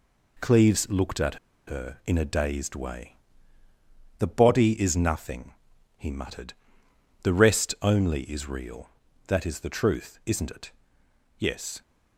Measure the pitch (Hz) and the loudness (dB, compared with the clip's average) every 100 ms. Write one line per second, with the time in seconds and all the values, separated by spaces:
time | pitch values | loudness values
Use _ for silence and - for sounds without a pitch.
0 | _ _ _ - - 117 110 98 - 95 | _ _ _ -12 4 6 6 4 -2 -2
1 | 92 - 73 - _ _ - 69 64 69 | -2 -2 -4 -4 _ _ -12 -10 -10 -10
2 | - 87 73 80 73 71 67 69 65 60 | -2 -2 0 -2 -2 -4 -8 -8 -10 -10
3 | - _ _ - - - - _ _ - | -16 _ _ -20 -20 -20 -20 _ _ -20
4 | - _ 95 - 120 123 110 107 95 87 | -20 _ -6 6 6 8 4 4 0 2
5 | 87 78 - 62 60 _ _ _ _ _ | 0 -2 -8 -12 -14 _ _ _ _ _
6 | 78 69 65 - 62 - _ _ _ _ | -10 -8 -12 -14 -16 -20 _ _ _ _
7 | _ _ 101 90 110 - - - 101 104 | _ _ -2 6 6 6 -4 -2 2 2
8 | 92 73 67 73 71 67 60 58 - _ | 2 -2 -6 -10 -8 -10 -10 -16 -18 _
9 | _ _ - 95 87 80 78 - 113 76 | _ _ -4 -2 -2 -8 -10 0 0 0
10 | - - - 104 82 - - _ _ _ | -6 -14 -6 -4 -6 -10 -20 _ _ _
11 | _ _ _ _ 92 - - - _ _ | _ _ _ _ -6 -4 -12 -14 _ _
12 | _ | _